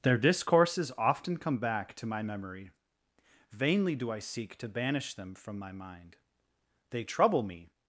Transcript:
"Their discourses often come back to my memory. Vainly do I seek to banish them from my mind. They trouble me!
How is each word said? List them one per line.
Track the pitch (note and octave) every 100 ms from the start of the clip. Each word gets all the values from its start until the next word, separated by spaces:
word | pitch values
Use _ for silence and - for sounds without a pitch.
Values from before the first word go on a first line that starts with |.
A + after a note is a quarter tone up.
"Their | C3+ A#2+
discourses | C3 F3+ - E3 E3+ - C#3+ B2+
often | A2+ D3 - F3
come | E3 B2
back | A#2 G#2+ G2 -
to | A#2
my | G#2+
memory. | G#2+ G#2 G2 F#2 F#2+ _ _ _ _ _ _ _ _
Vainly | G#2 C#3 G3 F#3+ C#3+
do | A#2
I | G#2+
seek | - - G#2+ -
to | A#2
banish | G#2+ B2+ C#3+ -
them | - F#2+
from | F#2+ - G2+
my | F#2+
mind. | F#2+ F#2+ F2 F2 - _ _ _ _ _ _ _
They | A#2+
trouble | A2 - G#3+ E3
me! | G#2 F2 F2 _